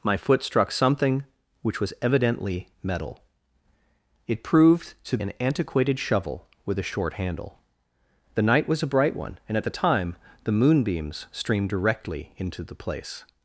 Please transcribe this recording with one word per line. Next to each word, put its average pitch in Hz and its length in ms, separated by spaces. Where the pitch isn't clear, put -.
My 101 140
foot 131 240
struck - 300
something 135 540
which 110 180
was 98 220
evidently 117 680
metal. 85 380
It - 180
proved 165 600
to - 160
an 98 200
antiquated 135 600
shovel 85 460
with 98 160
a 90 80
short 87 260
handle. 90 460
The 110 80
night 117 260
was 156 140
a 143 100
bright 139 220
one - 240
and 110 80
at 107 80
the - 140
time 98 380
the 113 100
moonbeams 104 760
streamed 101 400
directly 92 680
into 90 280
the - 100
place. - 520